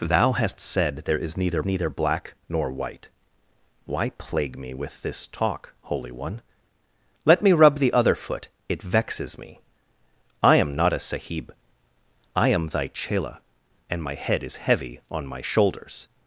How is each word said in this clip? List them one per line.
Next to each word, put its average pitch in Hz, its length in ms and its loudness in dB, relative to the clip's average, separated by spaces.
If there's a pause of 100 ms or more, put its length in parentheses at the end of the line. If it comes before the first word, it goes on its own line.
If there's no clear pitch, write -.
"Thou 87 300 2
hast - 280 -2
said 73 460 0
there 78 140 0
is 78 180 -4
neither 87 280 0
neither 90 220 0
black 78 480 -2 (140)
nor 78 200 0
white. 65 380 -8 (800)
Why 78 240 -2
plague 71 480 -4
me 65 160 -10
with 69 280 -8
this - 240 -6
talk, - 480 -4 (100)
Holy 62 280 -6
One? 73 300 -8 (840)
Let - 180 6
me 196 120 6
rub 151 240 8
the 139 160 2
other 113 200 6
foot. - 360 -6 (180)
It 85 140 -2
vexes 92 560 -2
me. - 240 -16 (840)
I 135 140 8
am 76 180 2
not 85 160 4
a 78 80 -2
Sahib. - 540 -4 (840)
I 110 140 2
am 85 180 0
thy 73 200 -4
chela, 76 520 -4 (500)
and 87 140 -4
my 71 120 -6
head 82 280 -2
is 65 140 -8
heavy 71 420 -2 (100)
on 78 160 -6
my 65 140 -10
shoulders." - 680 -2 (180)